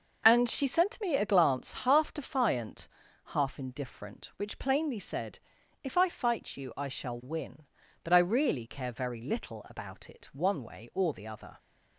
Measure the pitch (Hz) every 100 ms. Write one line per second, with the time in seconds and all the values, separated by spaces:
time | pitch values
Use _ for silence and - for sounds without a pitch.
0 | _ _ 226 240 240 - 277 - 392 -
1 | 381 277 208 190 156 131 - - 247 294
2 | 302 - - 269 220 123 110 - - _
3 | - _ - 156 135 - 131 127 131 -
4 | 101 - - _ 208 - 269 277 320 220
5 | - 139 113 - _ _ _ _ 262 349
6 | 359 - 240 233 - - 135 - 139 -
7 | 135 120 123 160 113 - - _ _ _
8 | - 180 175 233 294 139 113 - 127 117
9 | 127 117 120 240 - 110 - - 101 95
10 | - - - 139 180 180 117 90 117 185
11 | 180 113 107 107 - - _ _ _